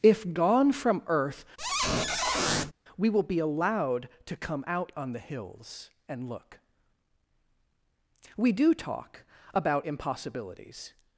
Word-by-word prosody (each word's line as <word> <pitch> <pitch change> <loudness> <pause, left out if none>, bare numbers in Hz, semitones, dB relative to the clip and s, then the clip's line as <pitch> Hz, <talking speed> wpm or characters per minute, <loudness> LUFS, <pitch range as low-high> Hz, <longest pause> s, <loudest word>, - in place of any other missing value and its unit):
If 215 -4 +7
gone 230 - +6
from 245 -8 +1
earth, 140 -4 0 1.5
we 215 +4 +3
will 210 -2 +3
be 180 -3 -1
allowed 155 - 0 0.2
to - - -8
come 150 -5 -6
out 175 0 -3
on 135 -4 -6
the 120 - -7
hills 105 - -12 0.2
and 125 0 -8
look. 115 -4 -13 1.8
We 240 +3 +4
do 305 +9 +5
talk - - -9 0.3
about 150 -6 +1
impossibilities. 150 -4 -8
175 Hz, 115 wpm, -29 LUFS, 140-220 Hz, 1.8 s, If